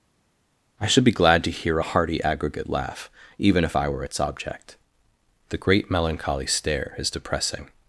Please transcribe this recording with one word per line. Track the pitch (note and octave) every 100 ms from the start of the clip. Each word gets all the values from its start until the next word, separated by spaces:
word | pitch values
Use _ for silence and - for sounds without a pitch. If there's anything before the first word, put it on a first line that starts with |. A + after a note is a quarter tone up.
| _ _ _ _ _ _ _ _
I | G#2
should | -
be | B2+
glad | G2 E2 E2
to | E2
hear | D#2+ E2+ D#2+
a |
hearty | D#2 F#2 E2 D#2+
aggregate | D#2 D2+ D2+ - -
laugh, | C#2+ C2 - - - - -
even | G2+ F2
if | D#2+ D2
I | C#2+
were | C2+
its | C2 -
object. | C#2+ C2+ - - - - _ _ _ _ _ _ _
The | G2+
great | - G2 -
melancholy | F2+ E2 D#2+ - C#2 C2+
stare | - D#2 D2 - -
is | -
depressing. | - - D2 - - - _